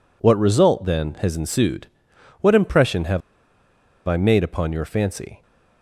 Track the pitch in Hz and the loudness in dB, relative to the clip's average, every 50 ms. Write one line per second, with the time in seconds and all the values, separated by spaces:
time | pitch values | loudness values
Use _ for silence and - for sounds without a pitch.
0 | _ _ _ _ - 113 113 104 107 101 104 131 190 180 135 - - 92 82 80 | _ _ _ _ 2 2 2 4 2 2 4 4 4 4 2 0 -2 -2 -2 -2
1 | 76 78 76 - - 92 78 82 78 - - 131 120 82 60 50 - _ _ _ | -2 -4 -6 -4 -6 -4 -4 -4 -8 -6 -2 0 0 0 -2 -6 -14 _ _ _
2 | _ _ _ _ - - _ _ - 196 214 214 180 - - 165 131 - - 92 | _ _ _ _ -20 -20 _ _ 0 2 4 4 2 2 2 2 2 2 0 -4
3 | 80 85 95 - - _ _ _ _ _ _ _ _ _ _ _ _ _ _ _ | -2 -2 -4 -4 -4 _ _ _ _ _ _ _ _ _ _ _ _ _ _ _
4 | _ 90 87 85 95 110 113 104 87 82 - - 85 78 80 80 78 - - 107 | _ -2 -2 0 2 2 2 2 0 -2 -4 -4 -4 -4 -4 -6 -8 -4 -4 -4
5 | 104 98 - - - - - _ _ _ _ _ _ _ _ _ | -4 -4 -6 -10 -16 -16 -18 _ _ _ _ _ _ _ _ _